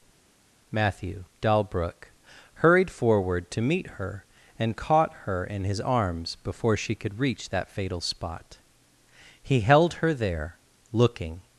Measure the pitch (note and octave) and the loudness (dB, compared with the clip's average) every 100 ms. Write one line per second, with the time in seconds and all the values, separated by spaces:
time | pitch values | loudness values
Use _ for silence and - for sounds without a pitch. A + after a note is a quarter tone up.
0 | _ _ _ _ _ _ _ A2 G#2+ - | _ _ _ _ _ _ _ 0 0 0
1 | F2+ F#2 F#2 _ A2 G#2+ G2+ F#2 E2+ - | -10 -10 -16 _ 2 2 2 -2 -4 -6
2 | - _ _ - - - E3 F3+ F#3 - | -20 _ _ -20 -20 2 4 4 2 0
3 | A#2+ G#2+ F#2 F2+ E2+ - A#2+ F3+ - - | 2 4 2 -2 -4 -4 -2 -2 -6 -10
4 | F#2+ G2 _ _ - - A2+ G#2+ - D#3 | -10 -10 _ _ -20 -4 -4 -4 2 2
5 | D#3+ - - F#2 F2+ G2+ F#2+ G2+ C3 B2 | 2 -4 -4 -4 -4 -4 -4 -2 0 0
6 | F#2+ E2 E2+ - - - A#2 G#2+ - G#2+ | 0 -2 -8 -10 -10 -2 0 0 -2 -6
7 | G#2+ G2+ C#3 G#2+ - F#2+ - - F#2+ F2+ | -6 -2 -4 -4 -4 -6 -4 -6 -6 -4
8 | - - F2 E2+ - - _ _ _ _ | -6 -6 -10 -10 -16 -20 _ _ _ _
9 | _ - - - - C3 G#2 D3 E3+ - | _ -20 -20 -20 0 0 6 6 6 0
10 | E3 C#3+ G#2 E2 D#2 - _ _ _ A2 | -4 0 -2 -2 -6 -12 _ _ _ 2
11 | A#2+ - E2 E2 _ | 2 2 -10 -10 _